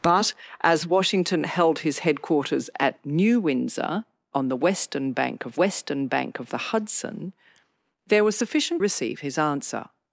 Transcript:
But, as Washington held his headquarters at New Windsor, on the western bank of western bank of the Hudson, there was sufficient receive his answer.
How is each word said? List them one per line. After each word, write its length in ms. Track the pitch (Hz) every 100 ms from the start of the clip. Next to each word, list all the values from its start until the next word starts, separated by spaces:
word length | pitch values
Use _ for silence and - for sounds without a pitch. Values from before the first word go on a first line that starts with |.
But, 320 | - 180 214 - - -
as 260 | 165 160 165
Washington 560 | 185 190 190 175 175
held 360 | 147 - 165 156
his 200 | 160 139
headquarters 680 | 170 143 - 151 139 131 135 -
at 240 | 139 -
New 340 | 143 151 208 240
Windsor, 640 | 170 127 123 - - 190 - _ _
on 140 | 139 135
the 100 | 127
western 540 | 165 196 - - 135
bank 320 | 127 131 -
of 140 | 120
western 520 | 135 190 - - 139 135
bank 320 | 135 131 -
of 140 | 120
the 80 | 113
Hudson, 760 | - 220 214 - - - 180 _ _ _ _ _ _ _ _
there 180 | 214
was 140 | 214 202
sufficient 460 | 233 311 - 339
receive 420 | 202 - 117 -
his 160 | 143 147
answer. 520 | 151 143 - 113 - _ _